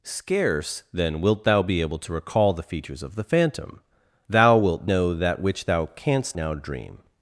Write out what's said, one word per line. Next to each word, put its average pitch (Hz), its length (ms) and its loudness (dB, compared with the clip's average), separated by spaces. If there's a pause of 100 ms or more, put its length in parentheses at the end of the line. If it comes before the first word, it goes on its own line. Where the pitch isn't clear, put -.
Scarce, 127 880 -4
then, 82 300 -2
wilt 104 220 2
thou 104 180 4
be 90 200 0
able 78 180 -4
to - 140 -10
recall 101 400 2
the 85 100 -6
features 73 400 -10
of 71 120 -14
the 107 80 -6
phantom. - 580 -2 (480)
Thou 113 280 6
wilt 98 340 2
know 90 280 2
that 87 260 0
which 95 240 -2
thou 85 220 0
canst - 500 -4
now 80 200 -2
dream. 64 440 -10 (220)